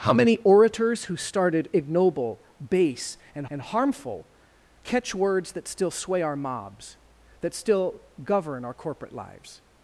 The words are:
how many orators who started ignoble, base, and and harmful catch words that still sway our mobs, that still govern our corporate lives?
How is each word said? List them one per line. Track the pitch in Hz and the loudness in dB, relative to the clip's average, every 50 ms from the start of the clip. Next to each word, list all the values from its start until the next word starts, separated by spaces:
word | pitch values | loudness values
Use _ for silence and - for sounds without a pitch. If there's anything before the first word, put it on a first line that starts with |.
how | - 208 214 | 4 4 4
many | 233 240 233 226 | 6 6 6 4
orators | 220 - 196 190 208 220 226 - - 226 226 233 220 - | 4 6 6 8 8 8 6 4 0 -2 -2 -2 -4 -6
who | - 180 | -8 -8
started | - - - - 202 180 180 160 160 156 - - | -6 -6 -4 -2 0 2 2 2 0 -2 0 -2
ignoble, | 180 143 143 160 175 185 185 151 147 123 113 101 - _ _ _ _ 139 - | -2 0 2 2 4 4 4 2 0 -4 -4 -6 -10 _ _ _ _ -4 -2
base, | 190 185 180 151 120 - - - - - - - - | 2 2 2 2 0 -4 -10 -12 -12 -16 -20 -16 -12
and | 143 143 123 | -12 -10 -10
and | 147 143 | -10 -12
harmful | 120 - 202 226 262 285 254 - - 127 101 85 - _ _ _ _ _ _ _ _ _ _ _ _ | -10 -4 -2 0 0 0 -2 -4 -8 -10 -10 -10 -12 _ _ _ _ _ _ _ _ _ _ _ _
catch | - 240 247 240 - - | -4 -4 -2 -2 -4 -4
words | 190 190 196 190 190 170 - | -2 0 0 0 0 -2 -4
that | - 175 - | -12 -12 -12
still | - - - 190 170 | -12 -6 -4 -4 -4
sway | - - - 185 185 185 | -4 -6 -4 -2 -2 0
our | 165 151 143 | 0 -2 -4
mobs, | 139 139 131 127 117 101 98 101 - - - - _ _ _ _ _ _ _ - - | -4 -6 -6 -6 -8 -10 -12 -16 -18 -20 -20 -20 _ _ _ _ _ _ _ -14 -8
that | - 170 - | -8 -6 -6
still | - - 226 208 190 185 175 - - - _ _ - 135 | -4 2 2 2 4 2 -2 -4 -8 -20 _ _ -16 -4
govern | 127 202 196 165 156 139 123 123 | 0 0 0 0 -2 -8 -8 -8
our | 120 127 | -10 -12
corporate | - - 160 135 _ - - | -10 -10 -10 -10 _ -12 -14
lives? | - 120 95 92 95 - - - - - _ _ _ _ | -12 -14 -14 -14 -16 -20 -20 -20 -20 -20 _ _ _ _